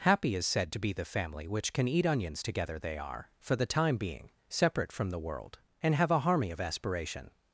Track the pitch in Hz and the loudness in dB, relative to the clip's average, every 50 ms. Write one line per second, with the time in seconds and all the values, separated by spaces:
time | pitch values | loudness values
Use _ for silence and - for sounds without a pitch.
0 | - 180 202 202 - - 101 90 87 - - 104 90 80 - 95 101 107 92 - | 6 4 4 4 4 0 0 0 0 2 2 0 0 0 -2 -2 -2 -2 -2 -2
1 | 85 - - 107 90 80 73 76 78 82 104 107 - - - - 127 123 143 175 | -6 -4 -2 -4 -2 -2 -6 -8 -6 -4 -4 -2 -2 -2 0 2 2 2 2 2
2 | 175 170 151 127 95 80 76 - - - 98 98 85 82 80 78 - 82 78 76 | 4 4 2 2 0 -2 -6 -6 -6 -4 -2 -2 -2 -2 -4 -6 -6 -6 -6 -6
3 | 73 69 62 57 - _ _ _ - - 135 117 127 - - 156 160 160 131 101 | -6 -8 -8 -10 -10 _ _ _ -2 0 2 2 2 0 2 2 2 2 2 0
4 | 107 90 73 57 - - _ _ _ _ - - 175 165 _ - 117 - - - | -2 -4 -4 -8 -12 -18 _ _ _ _ 2 2 2 4 _ 0 -2 -2 -2 -2
5 | 104 92 87 82 78 82 73 62 52 - - - _ _ _ _ - 160 156 139 | -2 -2 -2 -4 -4 -4 -6 -6 -8 -12 -16 -20 _ _ _ _ 2 2 4 4
6 | 175 156 170 151 127 170 180 160 117 87 82 - 92 82 - - - 104 90 85 | 4 4 4 2 4 4 2 2 2 0 -2 -4 -4 -4 -4 -4 -4 -2 -2 -2
7 | 80 - - 71 64 - _ _ _ _ | -4 -6 -8 -10 -12 -14 _ _ _ _